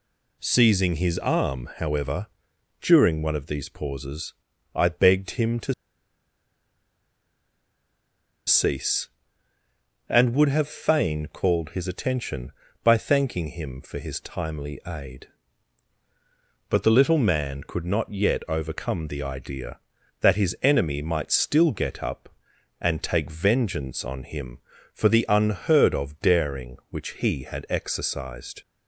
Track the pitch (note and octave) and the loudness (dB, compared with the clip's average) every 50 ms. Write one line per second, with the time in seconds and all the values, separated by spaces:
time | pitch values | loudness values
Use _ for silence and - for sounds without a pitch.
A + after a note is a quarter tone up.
0 | _ _ _ _ _ _ _ _ - - - B2 A#2+ A2+ G#2 F#2 F#2+ F2+ E2 D2 | _ _ _ _ _ _ _ _ -6 -2 4 4 6 6 6 4 2 0 2 2
1 | F#2 F2 E2+ - - - D3+ E3+ A#2+ D2 C2+ B1+ A#1+ - - - E2 D#2 D2+ D2 | 0 0 0 0 -2 0 0 0 0 -2 -2 -4 -8 -10 -8 -6 -4 -2 -2 -2
2 | C#2+ C2 D2 F2 G#2 _ _ _ _ _ _ _ _ _ _ _ - - F3 D#3 | -2 -2 -4 -4 -4 _ _ _ _ _ _ _ _ _ _ _ 4 6 6 6
3 | A#2 F2 D#2+ D#2 D#2 D#2 D#2 D2+ C#2 - D#2 D2 C2+ - _ - D2+ C#2+ C#2 C2+ | 6 4 2 2 -2 -2 -2 -2 -4 -4 -6 -6 -6 -10 _ -8 -6 -6 -6 -6
4 | C2 C2+ C#2+ D#2 - - _ _ _ _ _ _ _ _ _ - F2+ F2+ - _ | -8 -8 -8 -8 -10 -14 _ _ _ _ _ _ _ _ _ 2 2 2 2 _
5 | - F#2 F#2+ F#2 F#2+ - - - A2+ A2+ A#2 A#2 - - B2+ _ _ _ _ _ | 6 6 6 4 -2 -8 -4 -2 -2 0 -2 -2 -2 -4 -4 _ _ _ _ _
6 | _ _ _ _ _ _ _ _ _ _ _ _ _ _ _ _ _ _ _ _ | _ _ _ _ _ _ _ _ _ _ _ _ _ _ _ _ _ _ _ _
7 | _ _ _ _ _ _ _ _ _ _ _ _ _ _ _ _ _ _ _ _ | _ _ _ _ _ _ _ _ _ _ _ _ _ _ _ _ _ _ _ _
8 | _ _ _ _ _ _ _ _ _ - - - - F2 C#2 C2+ - - - - | _ _ _ _ _ _ _ _ _ 0 0 2 2 0 -2 -2 -4 -4 -4 -4
9 | - _ _ _ _ _ _ _ _ _ _ _ _ _ _ _ _ _ _ _ | -6 _ _ _ _ _ _ _ _ _ _ _ _ _ _ _ _ _ _ _
10 | _ _ B2+ A#2+ B2+ A#2+ A#2+ C#3 D3+ C#3+ C3+ D#3 C#3+ - - - - - D#3 D3+ | _ _ 4 4 4 4 4 2 2 4 4 0 -2 -2 -6 -4 0 2 2 2
11 | A2 D#2+ D2+ D2+ D2+ - - - - F#2 F2 E2+ D#2+ - - F#2+ F2 F#2 F2+ - | 2 0 0 -2 -6 -8 -6 0 2 2 2 2 -2 -4 -6 -4 -4 -4 -8 -4
12 | - C#3 C3 B2+ - - - C2 B1 B1+ _ _ _ _ _ _ _ A2+ A2+ A2 | -4 -2 -2 -2 -4 -6 -6 -6 -8 -10 _ _ _ _ _ _ _ 4 4 4
13 | - - D3 C#3+ C#3 B2+ - F#2 D#2+ D#2 - E2+ D#2 C#2 B1+ C2+ - - - D2 | 4 2 2 2 2 0 -2 -4 -6 -4 -6 -8 -8 -8 -8 -10 -12 -10 -10 -8
14 | D2 D#2 C#2+ - _ - - F#2 E2 D#2+ D#2 D2+ C#2+ D2 D2 - _ F2 E2+ D2+ | -6 -6 -8 -8 _ -8 -6 -4 -4 -4 -4 -6 -6 -8 -8 -8 _ -10 -8 -8
15 | C#2 C2 C2 C2+ - _ _ _ _ _ _ _ _ _ _ _ _ _ _ _ | -8 -10 -12 -14 -16 _ _ _ _ _ _ _ _ _ _ _ _ _ _ _
16 | _ _ _ _ _ _ _ _ _ _ _ _ _ _ - G2+ - A2 A2+ B2 | _ _ _ _ _ _ _ _ _ _ _ _ _ _ 0 2 4 4 6 6
17 | C#3 D#3 E3 D#3 B2 G2 E2 D2+ D2 C#2 C#2 C#2 - - - F2 E2 F2+ F#2+ A2 | 4 4 2 2 4 2 2 0 0 -4 -6 -8 -10 -6 -6 -4 -2 0 -2 -2
18 | - - G#2 F#2+ G2+ F2+ C#2+ - - - D#2+ D#2+ D#2+ D#2 D2+ - - - G#2+ F2 | -2 -4 -2 0 0 0 0 0 -2 -2 -2 -2 -2 -4 -6 -6 -4 -4 -4 -4
19 | D#2+ D2+ D2+ C#2 C#2 C2+ C2+ C2 - - C#2 C2+ B1 A#1 - _ _ _ _ _ | -4 -4 -4 -4 -4 -6 -6 -8 -8 -8 -8 -8 -8 -10 -12 _ _ _ _ _
20 | _ _ _ _ - G2+ F2+ G2 G2+ E2 - _ - C3+ C#3+ C3 F#2 D2+ C#2+ C#2+ | _ _ _ _ 4 4 4 4 0 0 0 _ 0 2 2 2 2 0 -2 -4
21 | D2 D#2+ E2 D2+ - - - - - - - D3+ E3+ D#3+ G#2+ - D2+ C2+ - - | -4 -2 -2 -2 -2 -2 -2 -2 -2 0 2 4 4 2 2 -2 -4 -4 -4 -6
22 | - B1 - _ _ - _ _ _ _ _ _ _ _ _ _ - F2 E2 D2+ | -6 -6 -6 _ _ -20 _ _ _ _ _ _ _ _ _ _ -2 -2 -2 -2
23 | - - - E2+ D2+ D#2 D#2 D#2+ F2 G2+ A#2 C3+ B2 G2 - D#2 C2+ C2 B1 - | -2 0 -2 -2 -2 -2 -8 0 2 2 2 2 0 -2 -2 -4 -6 -6 -8 -8
24 | - B1 C2+ C2 B1+ - D#2 D2+ C2 B1 A#1+ - _ _ - - - _ _ - | -8 -6 -8 -8 -8 -8 -8 -8 -8 -8 -12 -16 _ _ -20 -20 -20 _ _ 2
25 | - G#2 G#2+ A2+ - - G#2 G#2 G#2+ G#2+ G#2 - - - D#3+ D3 B2 F#2 - D2 | 2 4 4 4 4 4 4 4 4 2 0 -2 0 2 4 6 6 4 4 0
26 | C#2 C#2+ C#2+ _ - F#2+ F2 E2+ D2+ D2 C2+ C2+ B1 B1 B1+ - _ _ - D#2 | -4 -4 -8 _ 2 4 4 4 2 0 -4 -6 -8 -10 -14 -16 _ _ -8 -8
27 | - - - - - A2+ E2 C2+ C2+ - - C#2+ - - D#2+ E2 _ - - - | -8 -8 -8 -4 -2 -2 -2 -2 -6 -8 -8 -8 -4 -4 -4 -4 _ -4 -6 -6
28 | D2 - - C#2+ C2 C2 B1 A#1+ - - - - _ _ _ _ _ | -6 -6 -6 -6 -8 -8 -10 -12 -12 -14 -14 -16 _ _ _ _ _